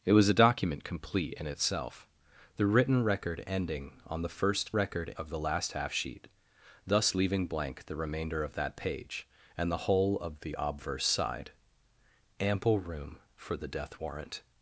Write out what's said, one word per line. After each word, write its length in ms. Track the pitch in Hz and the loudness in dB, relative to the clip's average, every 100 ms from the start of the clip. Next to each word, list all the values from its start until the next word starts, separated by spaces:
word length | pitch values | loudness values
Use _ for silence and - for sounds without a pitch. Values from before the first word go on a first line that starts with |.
It 100 | - | 8
was 140 | 107 101 | 8 8
a 60 | |
document 500 | 95 117 127 90 71 | 8 6 6 -2 -4
complete 520 | - 82 - 98 73 | -6 -8 -2 -2 -2
in 100 | - | -6
itself, 600 | 78 71 - 90 62 - - _ _ - - - | -8 -4 -2 -2 -6 -10 -20 _ _ -20 -18 0
the 80 | |
written 380 | 101 110 131 127 | 4 6 6 4
record 400 | 110 98 - 82 | 2 0 -2 -6
ending 540 | - 95 85 73 69 - - | -2 -2 -2 -4 -6 -16 -8
on 160 | 82 | -4
the 120 | 82 | -4
first 380 | - 98 101 - | 0 2 2 0
record 400 | 107 98 90 80 - | 0 0 -2 -6 -8
of 120 | 76 | -6
the 100 | 78 | -4
last 340 | 78 82 - | -2 -2 -2
half 200 | 78 71 | -4 -4
sheet 340 | - - 60 - _ _ _ - - - | -4 -6 -10 -18 _ _ _ -20 -16 0
thus 280 | 104 - | 2 4
leaving 320 | 92 95 98 87 | 2 2 2 0
blank 360 | 78 69 67 - | -2 -2 -6 -8
the 80 | |
remainder 480 | 78 80 78 80 78 | -4 -2 -2 -2 -2
of 100 | 73 | -4
that 240 | - 69 - | -4 -6 -4
page 500 | - 73 - - - _ - - | -6 -6 -8 -12 -12 _ -14 -4
and 140 | 85 | -2
the 140 | 85 - | 0 2
whole 300 | 95 98 98 | 4 4 0
of 220 | 85 76 | -4 -8
the 140 | 78 - | -8 -4
obverse 480 | 73 71 - 67 - | -4 -4 -6 -2 -2
side; 420 | - 64 60 - _ _ _ _ _ _ _ _ _ | 0 -2 -4 -12 _ _ _ _ _ _ _ _ _
ample 380 | 101 101 117 107 | 0 2 4 2
room 380 | 87 80 73 78 _ | 0 -8 -8 -14 _
for 220 | _ - 80 | _ -8 -6
the 120 | 71 | -4
death 340 | 76 73 - | -6 -8 -8
warrant. 420 | 78 71 76 - _ _ | -6 -6 -10 -12 _ _